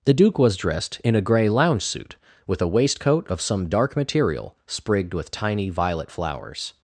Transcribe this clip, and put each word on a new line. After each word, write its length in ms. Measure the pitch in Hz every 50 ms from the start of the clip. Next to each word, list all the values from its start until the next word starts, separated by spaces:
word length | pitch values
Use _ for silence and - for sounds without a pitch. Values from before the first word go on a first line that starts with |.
| _
The 100 | 135 143
duke 240 | 135 196 220 - -
was 180 | 127 117 95
dressed 420 | - - 87 76 82 - - - - -
in 120 | 120 113
a 60 | 107
grey 260 | 95 104 113 113 110
lounge 360 | 104 107 123 156 175 139 101 -
suit 320 | - - 58 - - - _ _ _ _ _ _
with 120 | - 95 80
a 80 | 90
waistcoat 640 | 85 87 117 135 139 - - - 143 147 165 - -
of 100 | 110 -
some 300 | - - 113 98 92
dark 300 | 82 95 104 127 135 -
material 580 | 143 143 - - 156 135 90 73 57 52 - _ _ _
sprigged 480 | - - - - - 104 98 92 87 92
with 160 | 85 76 -
tiny 400 | - - 107 107 104 104 98 95
violet 400 | 87 90 87 90 87 80 76 -
flowers. 640 | - - 85 80 73 60 52 53 - - - - _ _ _ _ _